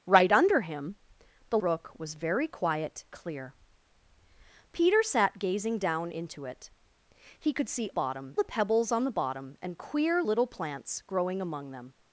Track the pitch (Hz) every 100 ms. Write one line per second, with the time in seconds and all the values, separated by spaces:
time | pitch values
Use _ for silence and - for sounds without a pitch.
0 | - 185 185 214 381 349 165 147 143 208
1 | _ - - _ _ 220 180 160 - -
2 | 156 156 160 202 311 - 175 156 156 -
3 | - - 175 143 131 - - _ _ _
4 | _ _ _ - - - _ - 339 427
5 | 440 240 202 185 185 202 214 226 185 160
6 | 170 165 165 - 135 - - _ _ _
7 | _ _ - - 311 277 233 - 220 -
8 | 135 135 135 147 403 - 202 226 226 233
9 | 262 185 135 135 135 - 180 170 - 294
10 | 311 349 311 214 240 - 160 139 - -
11 | - 190 180 190 180 147 139 131 123 _
12 | _